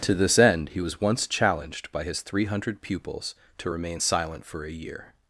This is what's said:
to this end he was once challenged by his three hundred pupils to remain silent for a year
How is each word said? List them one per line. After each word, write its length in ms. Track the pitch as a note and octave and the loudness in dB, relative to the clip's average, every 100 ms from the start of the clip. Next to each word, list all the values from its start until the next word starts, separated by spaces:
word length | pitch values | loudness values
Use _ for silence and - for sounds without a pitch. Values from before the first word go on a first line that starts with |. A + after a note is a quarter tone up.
to 140 | - | 2
this 240 | F#2 F#2+ - | 4 4 8
end 300 | A#2 E2 D2 | 8 6 -4
he 120 | F#2+ | -4
was 220 | F2 - | -6 0
once 260 | G2+ B2 - | 0 2 -2
challenged 640 | - G#2+ D#2+ D2 - - | 2 2 2 -6 -12 -8
by 140 | D2+ | -6
his 160 | D#2+ D#2+ | -4 -6
three 240 | - G2 | -2 0
hundred 360 | G#2 G#2 A2 G#2 | 0 0 -4 -8
pupils 540 | - F#2 - - - - _ - | -6 -6 -4 -8 -10 -14 _ -8
to 120 | F2+ | -6
remain 340 | E2+ E2+ E2+ | -4 -4 -2
silent 460 | - F2 D#2+ D#2+ | 0 0 0 -8
for 200 | - D#2 | -10 -10
a 60 | D2+ | -8
year 440 | E2 D#2 - - _ | -10 -10 -12 -16 _